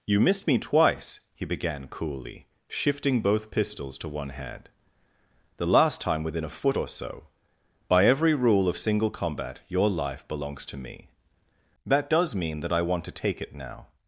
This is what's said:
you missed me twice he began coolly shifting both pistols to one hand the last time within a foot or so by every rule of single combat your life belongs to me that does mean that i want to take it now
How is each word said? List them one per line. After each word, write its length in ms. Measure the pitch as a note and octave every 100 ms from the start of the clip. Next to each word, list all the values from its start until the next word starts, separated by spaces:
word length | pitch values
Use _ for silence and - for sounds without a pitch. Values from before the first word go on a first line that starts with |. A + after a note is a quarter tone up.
you 140 | - G2+
missed 280 | C#3 G3 -
me 100 | A#2+
twice 600 | - D3+ D3+ - - - _
he 100 | _
began 420 | E2 F2 E2 C#2+ C2+
coolly 600 | - D#2+ C2+ A#1 G#1+ - _ _
shifting 540 | - D3 C#3+ - B2+
both 300 | G2+ G#2 -
pistols 460 | - G#2 - C#2 C#2
to 100 | D#2
one 200 | D2 C#2
hand 400 | C2+ B1+ G#1+ - _ _ _ _ _ _ _ _ _
the 100 | E2+
last 340 | A#2 D#3 -
time 220 | - D#2+
within 200 | D#2+ D#2+
a 60 | D#2
foot 280 | - C#3
or 120 | G#2+ C#2+
so 400 | - B1+ - - _ _ _ _ _ _
by 160 | F2+
every 280 | G#2 C3+ D#3+
rule 360 | D3 B2 G2+ F#2
of 100 | E2
single 320 | A2 G#2+ G#2+
combat 500 | - F2 C#2+ C2 C2 _
your 240 | F2+ G#2
life 360 | F2 C#2+ C2 -
belongs 360 | D2+ C#2+ C#2+ -
to 100 | C#2
me 320 | B1 G1+ - _ _ _ _ _ _ _
that 240 | G2+ C#3+ -
does 260 | D#3+ F3
mean 260 | G2 E2 D#2
that 120 | D2+
i 80 | E2+
want 220 | E2+ F2+
to 60 | E2+
take 300 | - G#2+ F2+
it 120 | -
now 360 | C#2 B1+ A1+ - _